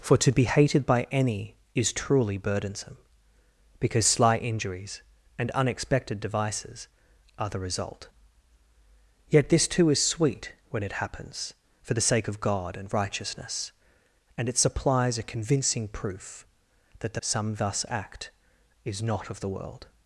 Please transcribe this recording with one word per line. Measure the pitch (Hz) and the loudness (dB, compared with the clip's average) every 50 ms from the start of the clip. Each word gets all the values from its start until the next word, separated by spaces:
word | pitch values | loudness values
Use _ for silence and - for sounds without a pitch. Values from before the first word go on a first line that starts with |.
For | - - 139 | 6 6 6
to | 120 - 143 | 8 8 6
be | 120 143 127 | 6 6 4
hated | - - 151 147 143 - 147 127 | 6 6 6 6 6 4 2 4
by | - 127 120 123 - | 4 2 2 2 0
any | - 135 131 127 107 101 104 104 - _ _ _ _ | 0 2 2 2 0 -4 -6 -10 -14 _ _ _ _
is | 131 113 - - | 0 0 0 -2
truly | - - - 143 135 120 104 98 | -4 0 2 4 4 4 2 -2
burdensome, | 95 - 104 101 104 104 98 101 - - - - - _ _ _ _ _ _ _ _ _ _ _ _ _ _ _ - | -4 -2 -2 -2 -2 -2 -4 -8 -10 -12 -14 -18 -20 _ _ _ _ _ _ _ _ _ _ _ _ _ _ _ -2
because | - 120 - 117 104 | -2 0 2 4 4
sly | - - - 123 113 113 | 4 4 6 6 4 4
injuries | - - 120 110 107 - 98 92 90 101 101 - - - _ _ _ _ _ _ | 2 0 -4 -4 -4 -4 -6 -8 -8 -12 -14 -14 -16 -18 _ _ _ _ _ _
and | - 123 117 | -6 -6 -2
unexpected | - 135 131 127 107 - - - 139 127 - - 113 101 | 0 0 0 0 0 -2 -2 0 0 0 0 -2 -8 -6
devices | 107 101 107 107 107 107 104 - - - 117 - - _ _ _ _ _ _ _ _ _ _ | -6 -2 -2 -2 -2 -2 -4 -6 -8 -10 -16 -16 -18 _ _ _ _ _ _ _ _ _ _
are | - 110 101 | -8 -6 -6
the | - 98 | -4 -6
result; | 92 92 92 - 95 - - _ - - _ _ _ _ _ _ _ _ _ _ _ _ _ _ _ _ _ _ _ _ _ _ _ - | -4 -4 -4 -4 -6 -8 -10 _ -20 -20 _ _ _ _ _ _ _ _ _ _ _ _ _ _ _ _ _ _ _ _ _ _ _ 4
yet | - 151 135 - | 6 6 6 6
this | 170 160 - | 4 4 4
too | - - - 175 156 | 2 4 4 4 6
is | 143 - | 4 4
sweet | - - - 165 165 139 - - - - - _ _ _ | 2 0 2 2 2 0 0 -2 -12 -16 -16 _ _ _
when | - 113 | -6 -6
it | 101 95 - - 110 | -4 -4 -4 -6 -6
happens | 95 - - - - - - - - - _ _ _ _ _ - | -6 -8 -14 -14 -14 -10 -10 -10 -10 -12 _ _ _ _ _ -6
for | - 120 | -4 -2
the | 110 | 0
sake | - - 127 113 107 | 2 2 2 2 0
of | - 101 104 | -2 -6 -2
God | - 110 101 95 90 87 92 | 0 0 0 0 -4 -8 -10
and | 98 98 98 | -10 -8 -2
righteousness, | - 107 101 98 - - 98 - - - - - - - - - _ _ _ _ _ _ _ _ _ _ _ _ _ | -2 -2 0 -2 -4 -8 -8 -8 -10 -10 -10 -8 -8 -8 -8 -10 _ _ _ _ _ _ _ _ _ _ _ _ _
and | - 120 120 | -4 -4 -2
it | 120 | 0
supplies | - - 131 - - - 143 131 127 123 123 117 117 | 2 2 2 2 2 2 4 4 4 2 2 0 -2
a | - - | -6 -6
convincing | - 117 107 110 143 135 127 - - 123 110 | -6 -6 0 2 2 2 2 0 -2 -2 -4
proof | 104 - - - 107 92 101 - - - - - _ _ _ _ _ _ _ _ _ _ - | -6 -8 -6 -6 -6 -8 -8 -14 -16 -18 -18 -20 _ _ _ _ _ _ _ _ _ _ -8
that | - 110 - | -8 -6 -6
the | - | -6
some | - - - 110 104 110 107 | -4 -2 -2 -2 -2 -2 -2
thus | 101 110 101 95 - - | -2 -2 -2 -2 -4 -4
act | - 120 107 92 - - - - - _ _ _ _ _ _ _ _ _ _ _ | -4 -4 -6 -6 -8 -14 -16 -16 -16 _ _ _ _ _ _ _ _ _ _ _
is | - 98 98 | -8 -6 -4
not | 113 113 107 98 - - | -2 -2 -2 -2 -4 -8
of | 95 - | -10 -6
the | - 98 | -6 -6
world. | 95 92 - - - - - - _ _ _ | -4 -6 -8 -10 -12 -16 -20 -20 _ _ _